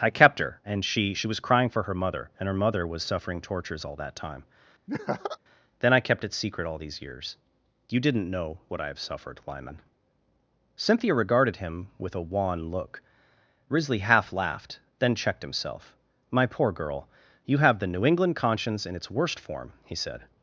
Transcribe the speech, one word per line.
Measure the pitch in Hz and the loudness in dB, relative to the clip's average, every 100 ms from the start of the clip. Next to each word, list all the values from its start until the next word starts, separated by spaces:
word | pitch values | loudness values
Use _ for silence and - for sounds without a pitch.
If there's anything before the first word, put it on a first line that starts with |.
I | 113 | 0
kept | - 147 - | 8 8 8
her, | 71 - | -4 -4
and | 101 101 | -4 -2
she | - 113 101 | 0 0 0
she | 92 110 | 0 -4
was | 110 | -4
crying | - 123 127 | 4 4 4
for | 113 | -2
her | 101 | -2
mother, | 92 92 76 - _ | -2 -2 -4 -10 _
and | 95 | -2
her | |
mother | 95 107 101 85 | 2 2 2 -4
was | 82 | -4
suffering | - 92 - 87 | -4 -4 -4 -8
tortures | - 95 - 80 | -4 -6 -6 -8
all | 73 73 | -8 -8
that | 71 - | -10 -8
time. | 80 69 - _ _ _ - 277 - - - - _ _ _ _ | -12 -12 -16 _ _ _ -10 -8 -4 -6 -6 -12 _ _ _ _
Then | 123 | 4
I | 127 | 4
kept | - 120 | 4 -2
it | - | -2
secret | - 110 - 82 | -4 -6 -4 -6
all | 78 | -6
these | 78 - | -10 -12
years. | 69 64 - - _ _ _ _ _ | -14 -12 -14 -16 _ _ _ _ _
You | 120 | 0
didn't | 147 120 90 | 2 0 -2
know | 92 82 80 _ | -4 -4 -8 _
what | 87 | -6
I | 73 | -6
have | 71 | -8
suffered, | - 71 67 65 - | -10 -10 -10 -14 -12
Lyman." | 69 64 80 _ _ _ _ _ _ _ _ _ - | -12 -12 -16 _ _ _ _ _ _ _ _ _ -4
Cynthia | - 226 233 | 2 4 4
regarded | 135 101 120 127 - | 2 4 4 4 0
him | 87 85 98 _ | -6 -8 -10 _
with | 92 | -6
a | 92 | -6
wan | 82 98 95 85 82 | -4 -2 0 -2 -4
look. | 90 - - _ _ _ _ _ _ _ | -6 -6 -14 _ _ _ _ _ _ _
Risley | 147 143 110 | -2 0 -2
half | 98 117 - | 6 4 6
laughed, | 95 87 - - - _ _ | -4 -4 -6 -12 -20 _ _
then | 123 | 2
checked | 110 - - | 2 -2 -4
himself. | 71 - 71 57 - _ _ _ _ | -8 -8 -8 -10 -16 _ _ _ _
"My | 123 | 2
poor | 127 - 127 | 2 2 0
girl, | 87 76 71 - _ _ _ - | 0 -6 -6 -10 _ _ _ -2
you | 139 | 4
have | 147 107 | 6 4
the | 95 | 0
New | 90 | 2
England | 123 170 185 | 4 4 2
conscience | 160 120 110 - 107 | 2 2 2 -2 -4
in | 90 | -4
its | 90 - | -8 -6
worst | 101 165 - | -2 -2 -4
form," | - 69 64 - | -8 -10 -10 -18
he | - | -12
said. | 85 78 60 - _ | -8 -8 -10 -16 _